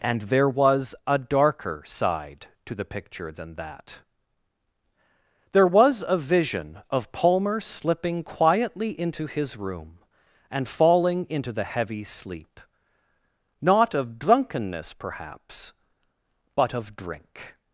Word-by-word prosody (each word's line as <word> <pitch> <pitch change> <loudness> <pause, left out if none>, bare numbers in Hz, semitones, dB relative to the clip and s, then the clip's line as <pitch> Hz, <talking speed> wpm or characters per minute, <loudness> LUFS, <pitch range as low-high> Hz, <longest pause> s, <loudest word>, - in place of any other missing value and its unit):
And 120 -2 -2
there 130 +6 +3
was 135 -1 +2
a 140 0 +2
darker 140 +2 +1
side 75 -3 -4 0.2
to - - -8
the - - -7
picture 80 - -11
than 80 0 -14
that. - - -13 1.5
There 195 -1 +7
was 225 +5 +5
a 185 - +3
vision 130 - -1
of 130 -5 -3
Palmer 195 +5 +2
slipping 170 -4 -3
quietly 200 +7 +1
into 165 -2 -4
his 145 -4 -5
room 90 -4 -10 0.5
and 135 -2 -4
falling 175 +3 +3
into 140 -6 -4
the 105 -2 -4
heavy 110 -3 -5
sleep, 90 -5 -12 1.0
not 195 +7 +4
of 120 -5 -3
drunkenness 120 - +1
perhaps, - - -12 0.8
but - - +2
of 105 -4 -7
drink. 85 -5 -14
140 Hz, 120 wpm, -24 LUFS, 105-175 Hz, 1.5 s, There